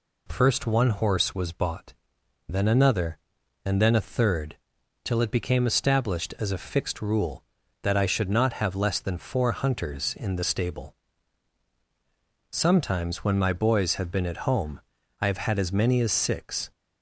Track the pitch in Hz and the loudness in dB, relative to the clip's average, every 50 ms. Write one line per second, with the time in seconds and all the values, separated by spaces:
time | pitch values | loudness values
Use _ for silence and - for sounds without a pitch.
0 | _ _ _ _ _ - - - 127 135 131 - - 117 110 113 123 123 101 - | _ _ _ _ _ -12 0 4 4 4 4 2 0 2 2 4 4 4 2 2
1 | 110 104 95 87 - - - 95 90 82 82 _ 95 87 82 - - - - _ | 2 2 2 2 0 -2 -2 -4 -4 -4 -2 _ -2 -2 -2 -6 -12 -20 -20 _
2 | _ _ _ _ _ _ _ _ _ - 85 95 101 107 113 127 139 135 113 92 | _ _ _ _ _ _ _ _ _ -4 -2 0 2 4 4 6 4 4 4 2
3 | 85 82 85 _ _ _ _ _ _ _ _ _ _ 98 98 98 107 110 117 110 | -2 -2 -4 _ _ _ _ _ _ _ _ _ _ 0 2 4 4 4 4 2
4 | - - - - 117 107 90 80 76 78 - _ _ _ _ _ _ _ _ _ | 0 -2 -2 0 2 2 2 0 -4 -8 -12 _ _ _ _ _ _ _ _ _
5 | _ - 123 117 120 110 - 120 - - 127 127 123 120 - - - 143 135 135 | _ -2 0 0 0 0 0 -4 0 0 0 2 2 0 0 0 0 2 2 2
6 | 120 110 90 82 - - - - 110 101 95 90 - - - 143 - - - - | 2 0 -2 -2 -4 -8 -6 -6 -4 -4 -4 -4 -6 -2 -2 -2 -2 -2 -8 -6
7 | 107 104 107 110 92 78 82 - _ _ _ _ _ _ _ _ - 101 98 101 | -2 0 0 0 0 -2 -4 -10 _ _ _ _ _ _ _ _ -2 0 2 2
8 | 98 92 - - 104 92 101 113 127 131 - - 107 95 95 98 101 104 101 - | 2 2 0 -2 0 0 2 2 2 0 -2 -2 -4 -2 -2 0 -2 -2 -2 -2
9 | - 95 92 85 - - - 127 127 120 110 - - 135 123 - 87 76 71 69 | -4 -4 -4 -4 -6 -4 -2 0 0 0 0 0 -2 -2 0 -2 -4 -6 -6 -6
10 | - - - - 127 98 92 87 85 - - - 90 87 76 - 65 64 _ _ | -6 -8 -8 -4 -4 -2 -2 -2 -2 -2 -2 -2 -2 -2 -4 -8 -12 -14 _ _
11 | _ _ _ _ _ _ _ _ _ _ _ _ _ _ _ _ _ _ _ _ | _ _ _ _ _ _ _ _ _ _ _ _ _ _ _ _ _ _ _ _
12 | _ _ _ _ _ _ _ _ _ _ - - - 170 190 185 - - 95 87 | _ _ _ _ _ _ _ _ _ _ -6 -2 2 4 4 4 2 0 -2 -2
13 | 85 85 85 - - 104 98 98 95 92 92 87 107 113 113 104 95 87 - - | -2 -4 -4 -2 0 0 2 2 2 2 0 0 2 2 2 2 2 0 -2 -4
14 | 92 87 90 98 90 87 82 - - 135 131 107 80 76 73 - _ _ _ _ | -4 -2 -2 -2 -2 -2 -4 -4 -2 -2 0 0 -2 -4 -8 -12 _ _ _ _
15 | _ _ _ _ 104 101 98 - - - 107 98 95 87 98 98 110 123 127 123 | _ _ _ _ -2 -2 -2 -2 -2 -2 0 0 0 0 2 2 2 4 2 2
16 | 120 110 - - - - 101 76 - - - - - - _ _ _ _ _ _ | 2 0 -2 -2 -2 -2 -4 -4 -6 -10 -10 -10 -10 -10 _ _ _ _ _ _